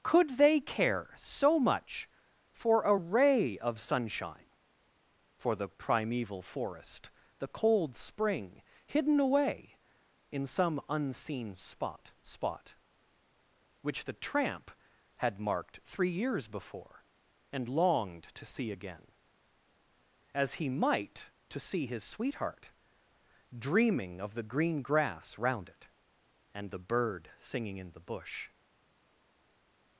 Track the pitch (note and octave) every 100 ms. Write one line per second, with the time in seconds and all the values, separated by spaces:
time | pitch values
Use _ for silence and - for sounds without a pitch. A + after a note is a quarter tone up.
0 | - E4+ D#4 B3 D4 D#4 - - D3 F#2+
1 | - - - - D4 D#4+ A3+ G2+ - -
2 | - _ _ _ _ - A#3 A3 - G3+
3 | E3+ G#3+ C#4+ C4+ C#3 G2 A#2+ A2 - C3+
4 | A2+ - F2+ D2 - _ _ _ _ _
5 | _ _ _ _ A#2+ G2+ G2 - - A#2
6 | A2 A#2+ G#2+ F#2+ - C#3 A2 E2 - -
7 | - _ _ _ C#3 - A3 A3 D3+ A#2+
8 | - - G#3+ D#3+ F#2+ - _ - _ D4
9 | C#4+ D4 C4+ C#4 C4+ G2 - - _ _
10 | _ _ _ C#3 C#3 - F3 D3 - D3+
11 | C#3 B2+ - C3+ A2+ F#2 - - A#2 -
12 | - _ - - G#2+ E2 - - _ _
13 | _ _ _ _ _ _ _ _ C#3+ C#3+
14 | - A2 - D4 A#3+ F2 - - _ _
15 | _ - B2 G2 G#2 F#2 - - - -
16 | F3+ F3 B3+ G3 G#2+ G2+ - F#2+ F2 -
17 | _ _ _ _ _ C3+ A#2+ C#3 F3+ C#3+
18 | G2 E2+ - - A#2 - A#2 G2 F#2+ D#2+
19 | - _ _ _ _ _ _ _ _ _
20 | _ _ _ C#3 C#3 - D3 C3 C4 E3+
21 | G2+ - - _ _ - - F#3 B2 A#2+
22 | - - B3+ - F#2+ - - _ _ _
23 | _ _ _ _ _ A#2+ B2 F#3 A#3 D#3
24 | F2+ F2+ G2+ A2 G#2+ B2+ E3+ D#3 B2 D3+
25 | C3+ E2 - - B2 A#2 E2+ - - _
26 | _ _ _ _ _ G2+ G2+ F#2+ F2+ A#2+
27 | A#2+ F#2 D#2+ - - B2+ A2 G2 F#2 E2+
28 | E2+ G#2 - - - _ _ _ _ _
29 | _ _ _ _ _ _ _ _ _